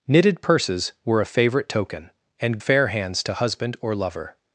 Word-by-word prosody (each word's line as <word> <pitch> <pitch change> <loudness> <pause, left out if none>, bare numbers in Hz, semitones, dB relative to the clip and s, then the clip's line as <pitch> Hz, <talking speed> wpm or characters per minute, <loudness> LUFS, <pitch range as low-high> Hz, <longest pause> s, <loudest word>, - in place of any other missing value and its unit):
Knitted 170 +6 +5
purses 95 - +1
were 115 -1 +2
a 105 - +1
favorite 120 +3 +1
token 105 -3 -5 0.3
and 115 -2 -2
fair 135 +5 +3
hands 95 -4 -2
to - - -3
husband 120 +1 -3
or 110 -3 -3
lover. 95 -3 -6
115 Hz, 170 wpm, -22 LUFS, 105-135 Hz, 0.3 s, Knitted